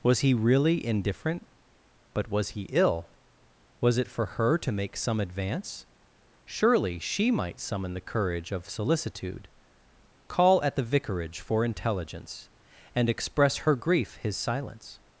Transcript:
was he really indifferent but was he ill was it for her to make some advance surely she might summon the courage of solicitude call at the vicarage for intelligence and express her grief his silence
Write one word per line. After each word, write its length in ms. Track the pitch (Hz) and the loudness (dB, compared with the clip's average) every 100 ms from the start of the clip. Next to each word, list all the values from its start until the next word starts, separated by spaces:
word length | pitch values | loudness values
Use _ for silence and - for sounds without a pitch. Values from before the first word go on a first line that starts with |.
was 160 | 123 123 | 4 4
he 140 | 135 | 4
really 520 | 120 110 135 156 170 | 4 4 4 4 2
indifferent 600 | 120 107 98 - 156 175 - _ _ _ _ _ _ | 0 0 0 -2 -4 -6 -10 _ _ _ _ _ _
but 180 | - - | -6 -2
was 180 | 104 101 | -2 -2
he 140 | 104 95 | -6 -2
ill 360 | 147 180 82 82 _ _ _ _ _ _ _ | 2 2 0 -6 _ _ _ _ _ _ _
was 180 | 120 117 | 2 2
it 120 | 123 | -2
for 160 | - | -4
her 320 | 107 - 113 165 | -4 0 0 0
to 120 | - | -2
make 260 | 101 101 - | -4 -4 -4
some 220 | - 110 | -2 -2
advance 640 | 95 92 95 147 - - - _ _ _ _ _ | -2 -4 -4 -4 -6 -16 -18 _ _ _ _ _
surely 540 | - - 220 233 101 87 | -16 0 4 4 0 -4
she 320 | - - 226 | -6 0 2
might 280 | 208 90 - | 2 -2 -6
summon 340 | - 101 92 | -6 -4 -4
the 80 | 90 | -6
courage 500 | - 117 95 87 87 | -4 0 0 -2 -4
of 180 | 95 - | -6 -6
solicitude 800 | - 107 160 - - 92 - - _ _ _ _ _ _ _ _ | -4 0 0 -2 -8 -8 -10 -16 _ _ _ _ _ _ _ _
call 360 | - 180 185 | 4 6 6
at 120 | 143 | 4
the 80 | - | -2
vicarage 560 | 117 139 - 92 80 - | 0 0 0 -4 -4 -8
for 240 | - 110 | -2 0
intelligence 840 | 117 110 113 98 85 85 - - - _ _ - - | 0 0 -2 -2 -4 -10 -12 -16 -18 _ _ -20 -6
and 140 | 123 117 | 0 0
express 480 | 113 - - 143 - | 0 -2 2 2 4
her 180 | - | 0
grief 420 | 131 160 175 104 - | 0 2 0 -2 -6
his 160 | 107 98 | -6 -4
silence 640 | - 123 139 113 - - _ _ | -4 -4 -6 -14 -18 -20 _ _